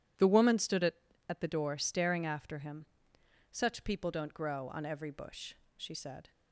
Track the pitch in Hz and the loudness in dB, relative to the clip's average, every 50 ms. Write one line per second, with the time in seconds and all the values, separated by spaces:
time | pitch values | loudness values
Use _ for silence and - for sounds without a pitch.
0 | _ _ _ _ 190 190 196 220 233 240 233 214 - - 202 185 175 170 - _ | _ _ _ _ 6 8 10 8 8 8 6 4 2 0 0 2 2 0 0 _
1 | _ _ _ _ _ - 170 _ - 160 - 156 147 147 143 143 - - - 185 | _ _ _ _ _ -10 -6 _ -4 -2 -2 -2 -2 -2 -2 -4 -6 -4 -2 0
2 | 175 175 175 170 165 156 151 147 - - 156 147 143 151 147 156 151 _ _ _ | 0 2 0 0 -2 -4 -4 -6 -6 -10 -10 -8 -8 -10 -10 -12 -16 _ _ _
3 | _ _ _ _ _ _ _ _ _ _ - - - 226 226 - _ - 202 - | _ _ _ _ _ _ _ _ _ _ -4 0 0 0 0 -2 _ -4 -4 -2
4 | - 175 151 165 151 151 - - 156 151 143 139 131 127 - 160 151 147 156 143 | -2 -4 -2 -2 -6 -6 -6 -4 -4 -2 -2 -4 -6 -6 -6 -6 -4 -4 -6 -6
5 | 156 151 143 - - - - - - - - _ _ _ _ _ - - 160 - | -6 -10 -8 -10 -12 -12 -12 -12 -14 -14 -14 _ _ _ _ _ -12 -10 -10 -10
6 | - 143 131 156 - - _ _ _ _ | -10 -12 -14 -14 -18 -20 _ _ _ _